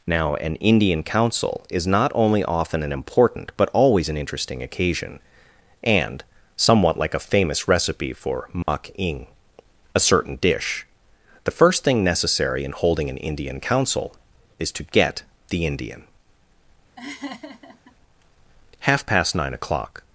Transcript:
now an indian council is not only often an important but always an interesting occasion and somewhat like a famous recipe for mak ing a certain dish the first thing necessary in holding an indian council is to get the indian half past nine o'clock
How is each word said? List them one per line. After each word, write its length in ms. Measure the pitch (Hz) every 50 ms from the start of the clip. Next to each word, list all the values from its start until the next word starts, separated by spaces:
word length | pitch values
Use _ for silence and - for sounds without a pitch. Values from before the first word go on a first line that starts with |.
| _
now 280 | - 85 82 80 76 71
an 200 | - - 80 80
indian 480 | - - 107 113 110 104 95 82 80 78
council 600 | - - 107 117 117 - - - - - - - -
is 180 | - 92 82
not 240 | 92 95 104 123 - -
only 300 | - 113 107 107 104 -
often 400 | - 82 82 85 - - 80 78
an 80 | 71
important 600 | 71 69 67 - - - 123 113 - - - - _
but 120 | - 98 - -
always 360 | 107 131 139 110 92 76 78
an 80 | 76
interesting 460 | 73 73 - - 76 - - 69 64 64
occasion 560 | - - - 90 90 82 - - - - - _ _ _ _ _ _ _ _ _ _ _ _ -
and 400 | 117 107 92 67 53 64 67 - _ _ _ _ _ _
somewhat 420 | - - - 113 107 90 80 -
like 160 | - 78 82 -
a 60 | 76
famous 480 | - - - 101 95 78 73 - -
recipe 460 | - 92 87 - - 78 _ 73 67 64
for 340 | - - - 65 64 64 - -
mak 360 | 90 85 - 76 67 - - -
ing 320 | - 95 87 76 65 58 - - _ _ _ _ - _ _ _ _ _ _ _
a 60 | -
certain 380 | - - - 78 - 71 69
dish 480 | 69 - 90 71 - - - - - - _ _ _ _ _ _ _ _ _ - _ _
the 80 | -
first 320 | - - 160 175 180 - -
thing 200 | 143 131 113 95
necessary 600 | 90 82 - - - - - 76 65 64 69 69
in 80 | 69
holding 380 | 69 - - 87 82 80 76 69
an 80 | 67
indian 420 | - - 80 76 71 73 65 67 67
council 540 | - - 120 131 135 - - - - - - _ _ _ _ _ _ _ _ _
is 120 | 82 -
to 120 | - - 76 -
get 320 | - 107 82 - - - - _ _ _ _ -
the 160 | - 87 82
indian 380 | 78 69 64 62 55 - - - _ _ _ _ _ _ _ _ _ _ _ _ _ _ _ _ _ _ 247 247 285 285 - 277 269 240 - - 285 240 - - - 220 _ _ 247 _ _ _ _ _ _ _ _ _ _ _ _ _ _ _ _ - _
half 260 | - - 139 135 -
past 280 | - 110 92 82 - -
nine 200 | 90 71 67 62
o'clock 480 | - - - 85 67 53 - _ - _ _